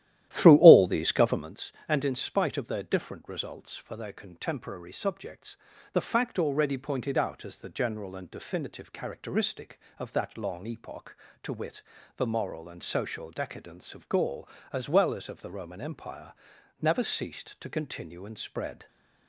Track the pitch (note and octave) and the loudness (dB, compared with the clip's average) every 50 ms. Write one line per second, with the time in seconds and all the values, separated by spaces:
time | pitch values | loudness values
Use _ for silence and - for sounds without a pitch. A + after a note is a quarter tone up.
0 | _ _ _ _ _ _ - - - F3+ D3 D3+ F3 E3+ C#3+ G#2+ F#2+ F2+ G2+ D#2+ | _ _ _ _ _ _ -8 8 10 10 10 12 12 12 12 12 10 4 0 0
1 | D#2+ - - - A#2+ A#2 B2+ F2 D2 E2 G2+ - - - - - - - D#3 C#3+ | 0 0 4 2 2 2 2 -4 -6 -10 -12 -14 -14 -14 -16 -18 -4 -2 -2 0
2 | C#3 C#3 C3 - - - _ G3 F#3 C#3 - - A#2 - A#2 G#2 F#2+ - - F3 | 0 -2 -4 -4 -8 -2 _ 0 0 0 -2 -6 -6 -4 -6 -6 -2 -2 -2 -2
3 | - - - E2 - - F#2+ F2+ D#2+ E2+ D2+ - - - - - - - A#2 G#2+ | -2 -6 -14 -14 -12 -10 -8 -8 -8 -8 -10 -14 -14 -14 -14 -14 -12 -12 -10 -10
4 | A2+ G#2 G2 - - F#2+ F2+ - - D#3+ D3+ B2+ - B2+ G2+ F2+ F2 F2 - - | -10 -12 -12 -14 -16 -16 -14 -6 -4 -4 -4 -4 -8 -10 -10 -10 -12 -12 -12 -4
5 | - G3+ F#3 - - D#2+ D#2 _ - - - _ _ - - - - - _ F3 | -4 -4 -4 -4 -14 -14 -14 _ -18 -20 -20 _ _ -20 -20 -20 -20 -2 _ -2
6 | - - - A#3 B3 A#3 - - E3 D3 C#3 D3 D3+ C#3 C#3 B2+ - - C#3 C3 | -2 2 0 0 0 0 0 0 0 2 4 2 2 2 0 -4 -2 -4 -4 -2
7 | - C#3 C3 D3+ C3 F#2+ D2+ - - G2+ - - - F#2+ - - B2+ A#2 G#2+ G#2+ | -2 0 0 0 0 0 -4 -10 -12 -14 -12 -12 -14 -12 -4 -2 -2 -2 -2 -4
8 | G2+ F#2+ F#2 F#2+ F#2 - - G2+ - - - E3+ C#3+ A#2+ - - A#2+ - - - | -8 -8 -8 -10 -10 -10 -12 -12 -8 -4 -4 -4 -4 -6 -10 -12 -16 -14 -12 -10
9 | - A#2 - - - A#2 B2 G#3 G#3 - - - D3+ - - _ _ - _ - | -10 -10 -10 -10 -10 -4 -2 -2 -2 -2 -6 -10 -14 -16 -18 _ _ -20 _ -10
10 | B2+ A#2+ - C3 G#2 - - A#2 G#2+ G2 F2+ F2 F#2+ A#2 A#2 - - - - - | -10 -4 -2 -4 -4 -2 -8 -6 -6 -6 -6 -6 -8 -8 -8 -8 -10 -12 -12 -12
11 | _ - - _ - - - _ - - B2 G#2 A2 - - - _ - - - | _ -16 -20 _ -20 -20 -20 _ -8 -8 -6 -6 -6 -8 -10 -16 _ -20 -20 -20
12 | - - _ - C3 A#2 A2 A2+ G#2 F#2 E2+ D#2+ E2 E2+ E2+ F2+ - - - C#3 | -20 -20 _ -4 -2 0 0 -2 -2 -2 -6 -10 -12 -12 -12 -8 -8 -4 -2 -2
13 | G#2+ - - - D#2+ E2 E2 - C#3 - - - - E2+ E2+ F2+ - - - E2+ | -4 -4 -8 -8 -10 -10 -6 -8 -8 -6 -8 -14 -14 -14 -16 -16 -16 -16 -16 -18
14 | - _ - F#3 D#3+ G2 C#2+ D2+ - - - - - - - C3 B2 C#3 D3 F#3+ | -6 _ 0 0 0 0 -4 -8 -10 -16 -20 -20 -14 -8 -8 -8 -4 2 2 4
15 | F#3 D3 A#2 G2+ - - F#2+ - - F#2+ F#2 G2 F2 E2 F2+ F#2+ A#2+ D#3+ D3 - | 4 2 -2 -4 -8 -10 -12 -10 -12 -10 -10 -10 -10 -10 -10 -10 -10 -10 -10 -10
16 | - - C2+ C#2+ D#2+ E2+ - _ - - - - _ _ _ _ - D#3 E3+ - | -12 -12 -12 -12 -14 -18 -20 _ -20 -20 -20 -20 _ _ _ _ -2 0 0 0
17 | A#3+ - - - - E2+ - - - - - _ - C3 - D#3 D#3 C3 - - | -2 -4 -4 -6 -6 -8 -8 -14 -16 -16 -18 _ -12 -6 -6 -6 -6 -4 -8 -10
18 | G#2 D#2+ E2+ F2 F#2+ G#2+ A2 - - - _ A#2+ G2 D2+ C2 - - - _ _ | -10 -10 -12 -12 -10 -10 -10 -10 -12 -8 _ -6 -6 -6 -8 -10 -18 -20 _ _
19 | _ _ _ _ _ | _ _ _ _ _